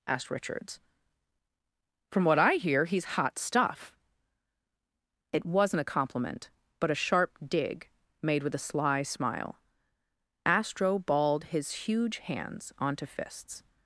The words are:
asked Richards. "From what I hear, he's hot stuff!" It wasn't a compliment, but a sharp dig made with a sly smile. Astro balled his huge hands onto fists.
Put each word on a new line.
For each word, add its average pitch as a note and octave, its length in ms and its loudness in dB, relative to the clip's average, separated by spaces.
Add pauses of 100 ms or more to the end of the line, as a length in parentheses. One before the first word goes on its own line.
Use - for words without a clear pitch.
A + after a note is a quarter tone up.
asked - 240 -2
Richards. - 480 -8 (1300)
"From F#3 140 2
what D#3 140 6
I A3+ 160 6
hear, D3+ 300 2
he's F3+ 300 -2
hot C#3 240 0
stuff!" - 580 -2 (1300)
It - 140 0
wasn't F#3+ 360 2
a C#3 40 -2
compliment, - 640 -4 (300)
but D#3+ 120 2
a - 40 2
sharp - 420 2 (100)
dig - 420 -2 (320)
made D3+ 220 0
with C#3+ 120 -2
a C#3+ 40 -6
sly C#3+ 440 0
smile. - 540 -4 (880)
Astro F#3+ 540 2
balled D3 460 2
his D3+ 260 -4
huge A3 480 -2
hands - 580 -8
onto C#3+ 280 -2
fists. - 580 -12 (220)